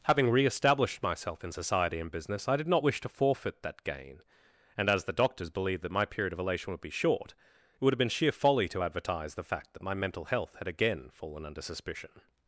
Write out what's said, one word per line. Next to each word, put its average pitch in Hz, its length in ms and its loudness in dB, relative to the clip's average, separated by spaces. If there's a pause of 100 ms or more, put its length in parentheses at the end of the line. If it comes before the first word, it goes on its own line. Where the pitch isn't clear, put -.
Having 143 260 6
re 131 140 6
established 139 580 2
myself 85 400 -2
in 90 80 -6
society 87 480 0
and 82 100 -6
business 85 380 -6
I 131 80 2
did 151 120 -4
not 170 160 4
wish 143 200 2
to 131 60 -8
forfeit - 540 0
that - 220 -10
gain; 69 380 -8 (560)
and 101 100 2
as 98 160 4
the 98 80 -4
doctors 95 380 0
believed 95 320 -2
that 87 100 -6
my 101 140 2
period 95 260 -2
of 87 80 -6
elation 92 320 -2
would 85 80 -8
be 78 100 -12
short, - 440 0 (440)
it - 60 -4
would 131 80 6
have 123 100 0
been 120 60 4
sheer 147 240 2
folly 131 380 2
to 92 140 -2
advertise 82 520 -4
the 87 80 -8
fact - 300 -6
that - 100 -16
my 98 120 -4
mental 95 320 -4
health 113 320 -4
had 90 100 -6
again 90 420 -2
fallen 76 340 -10
under 76 160 -10
suspicion. - 600 -10 (280)